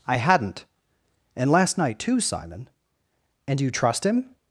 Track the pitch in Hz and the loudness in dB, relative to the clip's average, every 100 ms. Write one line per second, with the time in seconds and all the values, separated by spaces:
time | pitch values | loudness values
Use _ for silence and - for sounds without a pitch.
0 | - 123 135 185 101 - - _ _ _ | -2 0 4 2 2 -8 -20 _ _ _
1 | _ _ _ - 131 165 185 - 147 110 | _ _ _ -4 2 4 4 0 -2 -2
2 | - 254 - 85 85 87 131 _ _ _ | -2 -2 -2 -6 -10 -14 -16 _ _ _
3 | _ _ _ _ - 139 135 - 120 117 | _ _ _ _ -4 -2 -2 0 0 2
4 | 196 240 254 _ _ | 0 0 -2 _ _